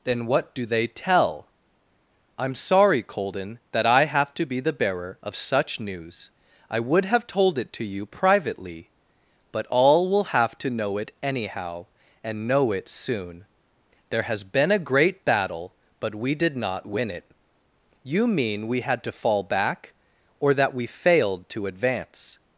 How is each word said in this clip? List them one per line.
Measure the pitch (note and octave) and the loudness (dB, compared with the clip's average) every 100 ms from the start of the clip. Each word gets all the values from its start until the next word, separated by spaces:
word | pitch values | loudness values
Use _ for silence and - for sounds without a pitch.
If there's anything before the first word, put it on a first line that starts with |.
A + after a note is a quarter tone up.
"Then | - A#2+ | -2 -4
what | A2+ C#3+ - | 0 -2 -2
do | - | -10
they | A2+ A2+ A#2 | -2 0 -2
tell?" | - - F3+ G#2 D2+ _ _ _ _ _ _ _ _ _ - | -6 2 4 4 -2 _ _ _ _ _ _ _ _ _ -6
"I'm | C3+ | -4
sorry, | B2+ - F#3 G3+ C#3+ | 0 4 6 6 4
Colden, | - - G2 G2 F#2+ A#2 _ | -2 -6 -6 -6 -10 -12 _
that | A2+ | 0
I | A2+ B2 | 4 6
have | D3+ C#3+ D3 | 4 2 -2
to | - D3+ | -4 -4
be | B2+ | -2
the | C#3+ | -4
bearer | C#3+ G#2+ F2+ F2+ - | -2 -2 -2 -8 -10
of | - | -6
such | - - C3+ D#3 - | 0 2 2 0 -6
news. | G#2 F2+ E2 - - _ _ _ _ | -6 -10 -12 -14 -14 _ _ _ _
I | A2+ | -6
would | A#2 E3+ | 2 0
have | F#3+ A#3 A3+ | 2 -2 0
told | F#3+ F#3+ C#3 | 0 0 0
it | G#2+ | -6
to | - | -8
you | A2 G2 G#2 | -8 -8 -10
privately, | - F#3+ G3+ C#3 - F#2 E2 - _ _ _ _ _ _ | 0 4 4 2 -8 -12 -14 -18 _ _ _ _ _ _
but | A2 | -8
all | - B2+ C3+ D#3+ F#3 | -2 4 6 6 4
will | G3+ | 0
have | G3 B2 A#2 - | 2 2 2 0
to | C3+ | -4
know | A#2 G#2 G2+ | -2 -2 -4
it | A2 _ | -6 _
anyhow, | C#3 C3 G#2 G2+ F2+ F2 F#2 _ _ _ | -4 -4 -6 -8 -8 -10 -14 _ _ _
and | A2+ G#2+ A2+ | -8 -6 0
know | C3+ C3 | 2 2
it | F#2+ - | 0 -4
soon. | - - A2+ F2 F2 G2+ _ _ _ _ _ _ | -4 -2 -4 -6 -14 -20 _ _ _ _ _ _
There | A2+ | -4
has | A2 G#2+ | -2 -4
been | F#2+ C3 D#3+ | -2 0 2
a | G#3 | 2
great | C3+ C3+ E3+ F3+ | 2 4 4 2
battle, | - A2 F#2 E2+ F2+ _ _ _ | 0 0 0 -6 -12 _ _ _
but | A2 | -8
we | G#2+ B2 | -4 -4
did | D3 E3 | 0 -2
not | C3 G2+ F#2 G#2 | -2 -4 -6 -6
win | G2+ A#2 | -4 -4
it." | F2 _ _ _ _ _ _ _ _ | -8 _ _ _ _ _ _ _ _
"You | B2+ E3+ | -4 0
mean | A#3+ F#3 A2+ G#2 A2 | 2 2 0 -2 -2
we | B2 | -2
had | A2+ A#2+ | -2 -2
to | A#2 | -4
fall | - A#2+ G#2 | -2 0 0
back, | F#2 G2 G#2+ F3 - _ _ _ _ _ | 0 0 0 -4 -12 _ _ _ _ _
or | C#3+ | 2
that | C3+ C3+ | 4 2
we | B2+ A#2+ | 0 -6
failed | - F3+ E3+ G#2+ F#2 F2+ | 0 4 4 4 -2 -6
to | A2+ G2 | -6 -6
advance? | F#2 B2 A#2+ D#2+ - - - _ | -2 -2 -2 -8 -10 -10 -10 _